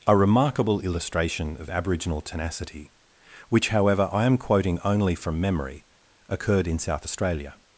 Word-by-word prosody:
A 105 -1 +8
remarkable 110 +1 +4
illustration 85 -3 -3
of 80 - -12
aboriginal 85 -3 -2
tenacity, 80 -3 -8 0.6
which, 115 - +4
however, 100 -2 +3
I 105 +5 +2
am 130 0 +5
quoting 95 -8 +1
only 100 -3 +2
from 80 0 -5
memory, 80 -9 -3 0.4
occurred 95 -4 0
in 80 -1 -1
South 80 - -4
Australia. 75 -6 -3
90 Hz, 140 wpm, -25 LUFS, 80-100 Hz, 0.6 s, A